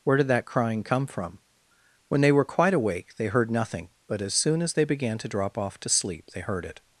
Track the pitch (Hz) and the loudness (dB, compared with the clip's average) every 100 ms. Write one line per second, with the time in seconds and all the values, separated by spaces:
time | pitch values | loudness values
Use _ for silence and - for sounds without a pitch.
0 | - 135 135 120 - 131 113 110 101 127 | 4 2 4 0 0 -2 0 -2 0 -2
1 | 135 - 87 87 _ _ _ _ _ _ | -2 -6 -10 -12 _ _ _ _ _ _
2 | _ 143 143 143 135 - 180 180 107 87 | _ 2 4 4 2 2 4 4 0 -2
3 | - - 110 123 113 117 110 87 85 _ | -8 -6 0 2 2 0 -2 -8 -12 _
4 | _ 104 98 - 156 160 170 - 151 143 | _ -6 -2 0 0 0 0 0 0 0
5 | 123 110 113 104 98 - 98 - - - | -2 -4 -4 -2 -2 -2 -6 -6 0 0
6 | 104 85 - 92 87 95 85 - _ _ | 0 -8 -10 -10 -6 -6 -6 -14 _ _